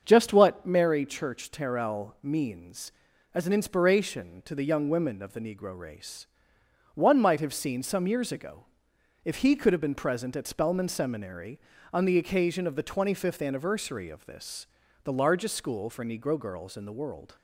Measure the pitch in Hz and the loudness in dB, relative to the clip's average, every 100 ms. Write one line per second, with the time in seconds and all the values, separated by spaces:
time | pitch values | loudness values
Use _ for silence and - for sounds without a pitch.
0 | - 226 - 202 190 - 185 180 170 151 | 8 8 8 8 8 6 0 4 4 2
1 | 139 - 143 117 - - 139 123 113 104 | -2 -4 -6 -6 -12 -6 -4 -2 -2 -4
2 | 101 - 139 156 131 87 87 - - _ | -8 -10 -4 -2 -2 -6 -14 -16 -16 _
3 | _ _ _ 180 170 208 - 185 180 196 | _ _ _ -4 0 0 2 4 6 4
4 | 185 135 87 90 - 143 143 156 147 165 | 2 -8 -12 -16 -10 -4 0 0 2 0
5 | 156 98 98 117 113 101 101 92 82 78 | 0 -4 -10 -8 -10 -8 -12 -10 -12 -14
6 | - - - _ _ _ _ _ _ - | -16 -16 -20 _ _ _ _ _ _ 2
7 | 196 285 202 151 151 - 143 123 131 196 | 6 6 6 4 0 -4 -4 -4 -2 -2
8 | 180 240 233 147 73 73 _ _ _ _ | 0 -2 -2 -8 -10 -18 _ _ _ _
9 | _ _ 156 - 262 285 - 175 147 139 | _ _ -6 2 2 4 4 4 0 -2
10 | 147 123 127 139 123 - 156 185 180 - | -2 -2 -4 -6 -8 -2 0 0 -2 -2
11 | 135 113 95 87 95 139 _ - - 175 | -4 -4 -8 -12 -12 -16 _ -20 -4 0
12 | 190 180 - 185 175 175 175 139 - - | 4 2 2 0 0 0 -4 -4 -4 -2
13 | 196 190 180 - 143 135 170 214 - 117 | 0 0 -2 -2 -4 -4 -4 -4 -6 -8
14 | 87 76 - - - - - _ _ _ | -10 -14 -16 -16 -14 -14 -16 _ _ _
15 | - 131 143 180 220 - - 110 110 - | -4 2 2 2 0 -6 -6 -4 -6 -6
16 | 117 113 139 156 107 90 92 - 104 110 | -8 -6 -2 -2 -4 -10 -12 -12 -12 -8
17 | 147 78 - - | -10 -10 -16 -20